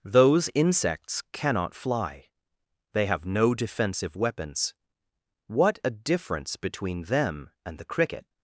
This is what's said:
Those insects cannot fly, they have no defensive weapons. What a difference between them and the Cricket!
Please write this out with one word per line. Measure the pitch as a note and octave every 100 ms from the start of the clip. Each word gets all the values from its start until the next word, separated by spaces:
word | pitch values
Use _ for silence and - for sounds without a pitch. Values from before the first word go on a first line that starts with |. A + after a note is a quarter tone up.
Those | G2+ B2 C3 D#3+ D#3+
insects | C#3+ E3+ F3+ F2 D#2 - - -
cannot | - D3 G#2+ F2
fly, | - C3 A#2+ F2 C#2 _ _ _ _ _ _ _
they | G#2+
have | G#2 E2+
no | F2 G2+ A2+
defensive | A#2+ A2+ - G#2+ F#2 F2
weapons. | F#2+ A#2 - D2+ C#2+ - _ _ _ _ _ _ _ -
What | A2+ F#3+ G#3
a | -
difference | G#2+ C3 E3+ - D#2+ C#2+ -
between | F#2+ - F#2+ F2
them | E2+ C3 B2 D2 C#2 _
and | F#2 D#2+
the |
Cricket! | - - D#3+ - _ _